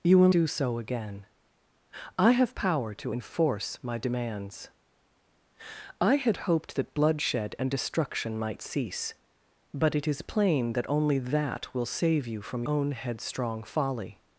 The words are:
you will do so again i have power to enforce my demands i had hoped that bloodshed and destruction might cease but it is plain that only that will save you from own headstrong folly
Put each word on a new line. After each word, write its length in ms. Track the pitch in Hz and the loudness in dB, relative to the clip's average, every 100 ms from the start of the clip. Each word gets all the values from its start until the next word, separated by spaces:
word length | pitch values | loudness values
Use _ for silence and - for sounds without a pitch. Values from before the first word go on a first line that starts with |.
you 140 | 175 185 | 8 8
will 120 | 185 | 8
do 160 | 175 160 | 6 2
so 320 | - 131 117 | 0 -2 -2
again 480 | 113 123 107 101 98 _ _ _ _ _ _ - - - | -4 -4 -4 -8 -12 _ _ _ _ _ _ -18 -10 2
i 140 | 202 | 4
have 220 | 247 254 | 6 2
power 400 | - 190 156 113 | 0 0 0 -2
to 180 | 104 131 | -6 -4
enforce 720 | 117 - - 160 104 - - | -4 -4 0 2 2 -6 -8
my 160 | 120 117 | -6 -4
demands 720 | 120 123 120 104 98 - - _ _ _ _ _ _ _ _ _ - - - - | -2 -2 -2 -4 -8 -12 -18 _ _ _ _ _ _ _ _ _ -18 -16 -16 0
i 160 | 190 285 | 2 4
had 280 | 247 190 - | 2 0 2
hoped 300 | 165 - - | 0 0 -4
that 180 | - | -2
bloodshed 640 | - 151 151 - 123 107 - | 2 2 2 0 -2 -2 -2
and 140 | 131 | -2
destruction 640 | 135 - - 143 - 117 110 | -2 -2 -2 -2 -4 -4 -2
might 240 | 110 104 | -4 -4
cease 540 | - 147 110 - - - _ _ _ _ _ | -4 -4 -4 -6 -8 -10 _ _ _ _ _
but 220 | 143 156 151 | 0 0 2
it 100 | 151 | -2
is 160 | 143 | -4
plain 520 | - 220 202 147 117 | -2 0 2 2 2
that 140 | 117 - | -2 0
only 300 | 147 151 139 | 0 2 0
that 560 | 127 147 147 - - | 0 0 0 -4 -6
will 120 | 127 120 | -4 -4
save 420 | - 165 160 120 | 0 2 2 0
you 140 | 110 | -6
from 220 | 104 123 123 | -4 -4 0
own 240 | 151 143 | 0 0
headstrong 720 | 131 120 117 - - 120 110 | -2 -4 -6 -6 -4 -2 -4
folly 640 | 110 - 135 123 101 - _ | -4 -2 0 -2 -8 -12 _